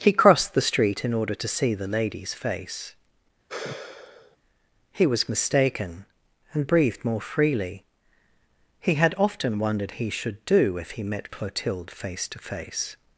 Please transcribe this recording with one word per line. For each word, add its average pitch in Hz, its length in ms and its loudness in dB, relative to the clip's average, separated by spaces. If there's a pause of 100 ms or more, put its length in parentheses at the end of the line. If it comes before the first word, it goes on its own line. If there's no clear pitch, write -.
He 202 120 6
crossed - 420 8
the - 120 2
street 104 380 0
in 120 80 0
order 110 220 -2
to - 120 -8
see 117 280 0
the 98 120 -8
lady's 101 460 -4
face; - 640 -8 (1900)
he 190 160 2
was 123 220 0
mistaken, 110 800 0 (480)
and 147 120 0
breathed 151 380 2
more 110 160 -2
freely. 104 640 -2 (960)
He 175 140 2
had 160 240 4
often 151 400 0
wondered 104 340 -2
he 117 160 -6
should 104 380 -8
do 123 320 4
if 85 140 -10
he 110 120 -8
met 104 260 -6
Clotilde 95 600 -6
face - 380 -8
to - 100 -12
face. - 580 -10 (220)